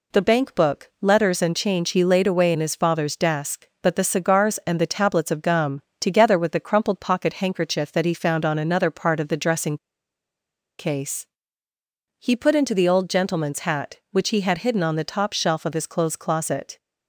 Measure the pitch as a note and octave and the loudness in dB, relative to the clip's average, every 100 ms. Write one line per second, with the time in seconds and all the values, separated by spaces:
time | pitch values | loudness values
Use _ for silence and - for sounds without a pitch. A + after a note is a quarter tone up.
0 | _ G#3 F#3+ A#3 C4+ - D#3 C#3 - _ | _ 0 4 2 0 2 0 0 -12 _
1 | G3 G#3+ G3+ F3+ E3+ E3+ G#3+ F3+ E3+ F#3 | 2 4 4 2 0 0 -2 -2 0 2
2 | F3+ F#3 G3 F3+ F3 D#3+ D#3 - E3+ D#3+ | 4 4 2 2 2 2 -2 0 0 0
3 | D3 - E3+ D3+ C#3+ - _ _ F3+ E3+ | -2 -2 -2 -2 -6 -12 _ _ -2 0
4 | F#3+ F#3+ E3+ F#3+ G#3+ - - E3+ E3 - | -2 -2 2 4 2 -2 -4 -2 -2 0
5 | G3+ F3 D#3 D#3 F3 E3+ D3 C#3 _ _ | 2 2 -2 -2 0 0 0 -4 _ _
6 | G3 G3 A3+ F#3 E3 E3+ - G#3+ A3 F#3+ | 0 4 6 4 2 -4 0 0 0 -4
7 | - F#3 E3 - F#3+ F#3 E3 - D3 E3+ | -2 -2 -2 -2 -6 -4 -4 -4 -2 -2
8 | E3 E3+ F3 D#3+ D#3 D#3 D#3 F3+ F3 - | -2 0 0 0 0 0 0 0 0 0
9 | E3+ D#3 D3 D3+ E3+ E3 D#3 D3 _ _ | -2 -2 -2 -2 0 -2 -4 -6 _ _
10 | _ _ _ _ _ _ _ - E3+ C#3+ | _ _ _ _ _ _ _ -8 -4 -4
11 | C#3 - - _ _ _ _ _ _ _ | -6 -10 -12 _ _ _ _ _ _ _
12 | _ _ - B3 D4 D4+ C4+ F#3+ F3 F#3 | _ _ -2 2 2 2 0 2 2 2
13 | F#3 F#3 F#3+ E3+ D3 C#3+ - D3 - - | 0 -2 0 -2 -4 -4 -4 -4 -6 -14
14 | _ F#3+ - G#3+ F#3+ F3 A#3+ A3 E3 D#3 | _ -4 0 -2 0 -2 -2 0 0 -2
15 | D#3 - G#3 - F#3 D#3+ E3 D#3+ - - | -4 -4 -4 -2 -2 -2 -4 -6 -4 -2
16 | D#3+ - - D#3+ - C#3 - - _ _ | -2 -2 -4 -4 -2 -6 -6 -20 _ _